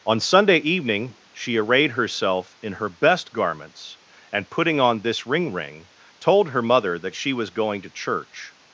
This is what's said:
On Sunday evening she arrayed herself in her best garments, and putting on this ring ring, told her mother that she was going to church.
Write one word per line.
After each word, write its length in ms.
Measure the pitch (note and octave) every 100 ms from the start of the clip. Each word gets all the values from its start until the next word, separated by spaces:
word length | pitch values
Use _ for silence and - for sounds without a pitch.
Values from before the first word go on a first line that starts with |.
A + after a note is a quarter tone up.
On 160 | - A2
Sunday 380 | - F#3 G#3 F3
evening 580 | - F#3 C3 G2+ C3+ - _
she 260 | - - A2+
arrayed 340 | G#2+ B2+ D3
herself 640 | A#2+ G#2+ - G2+ F#2 - _
in 100 | A2
her 160 | F2+ G#2
best 460 | F2 D3 F3+ -
garments, 640 | A#2 F2+ D#2 D2+ - - - _ - -
and 180 | G#2 G2
putting 300 | - E3+ D3
on 220 | B2 A2+
this 240 | A2+ A2 A#2
ring 260 | D#3 E3
ring, 380 | F2+ C#2+ D2+ F2+ _ - _
told 300 | - G3 F3+
her 120 | B2
mother 360 | A#2 B2+ G2+ E2+
that 180 | F#2 -
she 180 | C#3+
was 160 | B2+ G#2
going 320 | A2 G#2+ G2+
to 80 | F#2
church. 640 | - - F#2+ - - - _ _